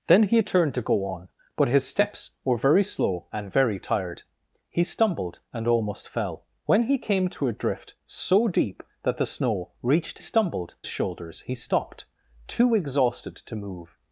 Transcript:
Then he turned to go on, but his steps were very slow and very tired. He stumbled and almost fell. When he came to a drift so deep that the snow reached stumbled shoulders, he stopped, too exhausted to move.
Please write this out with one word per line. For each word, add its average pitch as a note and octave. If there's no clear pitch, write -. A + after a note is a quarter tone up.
Then G#3
he A3+
turned F3
to B2
go G#2+
on, F2+
but C#3
his C3
steps -
were B2
very D#3
slow G2
and G#2
very A#2+
tired. F#2
He F3
stumbled C3+
and A2+
almost A2
fell. F#2+
When G#3
he B3+
came F#3+
to C#3+
a A#2
drift -
so -
deep C#3+
that B2
the B2+
snow A2
reached C#3+
stumbled C3+
shoulders, F2
he B2+
stopped, -
too A#3+
exhausted C3
to -
move. F#2+